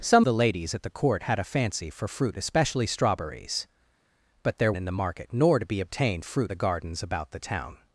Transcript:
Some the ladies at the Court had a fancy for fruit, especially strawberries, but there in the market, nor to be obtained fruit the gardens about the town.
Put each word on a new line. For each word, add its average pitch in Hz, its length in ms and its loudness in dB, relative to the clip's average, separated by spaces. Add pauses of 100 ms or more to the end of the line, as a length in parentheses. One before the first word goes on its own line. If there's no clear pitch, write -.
Some 233 220 8
the 123 100 4
ladies 104 400 2
at 110 80 -6
the - 80 -8
Court 123 320 0
had 110 160 0
a 95 60 -2
fancy 104 460 -2
for - 180 -6
fruit, 120 280 -2
especially 131 520 0
strawberries, 92 800 -2 (720)
but 113 140 -2
there 110 200 4
in 92 80 -4
the 92 60 -2
market, 92 420 -4
nor 143 280 4
to 101 60 -4
be 101 140 -2
obtained 92 460 -2
fruit 110 280 -2
the 95 80 -6
gardens 85 480 -4
about 85 280 -6
the 82 80 -12
town. - 360 -8 (200)